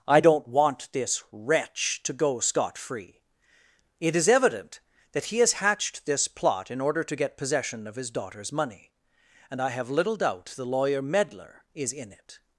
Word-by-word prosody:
I 145 +2 +9
don't 155 -5 +6
want 140 +2 +2
this 130 -3 -1
wretch 125 +10 0
to 150 - -2
go 135 -3 0
scot 105 - +1
free. - - -11 0.8
It 165 0 0
is 170 - +4
evident 255 +3 +4 0.3
that - - -3
he 220 +3 -3
has 235 -1 +7
hatched 205 -2 0
this 145 -1 +3
plot 95 +3 -1
in 125 +2 -6
order 155 +4 0
to 150 - -6
get 140 - -3
possession 135 -6 -2
of 110 +3 -13
his 130 -2 -6
daughter's 100 -1 -8
money, 145 - -5 0.6
and 130 -1 -6
I 130 +1 0
have 125 0 -6
little 175 +10 +1
doubt 95 - -3
the 130 -2 -8
lawyer 135 +2 0
Medler 200 +10 -2
is 140 -6 -3
in 135 -8 -13
it. - - -21
140 Hz, 180 wpm, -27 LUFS, 125-160 Hz, 0.8 s, I